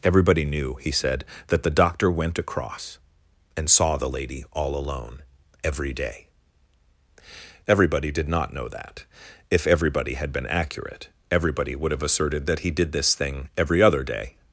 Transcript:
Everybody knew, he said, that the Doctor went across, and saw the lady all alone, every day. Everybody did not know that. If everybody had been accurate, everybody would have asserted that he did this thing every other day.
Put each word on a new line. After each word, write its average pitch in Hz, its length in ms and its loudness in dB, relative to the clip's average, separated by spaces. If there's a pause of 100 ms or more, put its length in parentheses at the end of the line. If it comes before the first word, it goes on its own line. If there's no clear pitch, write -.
Everybody 90 420 6
knew, 71 360 -4
he - 100 -2
said, 65 340 -2 (220)
that 82 160 0
the 82 60 0
Doctor 87 400 2
went 82 300 -2
across, - 580 -8 (580)
and 78 140 -2
saw 80 280 4
the 67 120 -2
lady 67 420 -8
all 71 240 -4
alone, 65 460 -6 (420)
every 71 300 -4
day. - 340 -8 (1400)
Everybody 80 440 4
did 76 180 -2
not 82 240 0
know 62 160 -8
that. - 360 -14 (460)
If - 160 2
everybody 71 480 2
had 73 160 -6
been 69 160 -6
accurate, - 640 -6 (220)
everybody 73 440 0
would 76 160 -2
have 71 120 -2
asserted 73 440 0
that 82 140 0
he - 100 -2
did 78 220 0
this 76 200 0
thing 69 440 -4
every 85 260 4
other 76 200 6
day. 57 320 -8 (180)